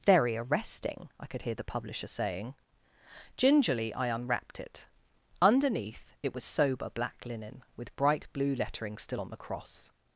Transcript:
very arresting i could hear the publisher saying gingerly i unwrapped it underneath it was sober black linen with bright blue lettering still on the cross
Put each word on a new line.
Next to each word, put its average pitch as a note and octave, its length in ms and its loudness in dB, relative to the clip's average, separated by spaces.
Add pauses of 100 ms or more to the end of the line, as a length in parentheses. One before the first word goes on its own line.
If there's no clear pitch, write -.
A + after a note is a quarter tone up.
very C3 320 6
arresting - 840 -2
i - 80 -10
could - 160 -8
hear A#2 100 -2
the - 100 -6
publisher - 440 -6
saying G#2 480 -2 (840)
gingerly G3 560 4
i B2+ 140 -2
unwrapped A#2+ 520 -2
it - 280 -12 (560)
underneath A3+ 800 2
it C3+ 100 -2
was B2 100 -4
sober C3 480 2
black - 360 -4
linen A#2 380 -8 (120)
with A#2 220 -10
bright D3 340 0
blue C#3 240 0
lettering G#2+ 420 -4
still - 240 -2
on F#2 120 -6
the - 100 -12
cross - 520 -8 (240)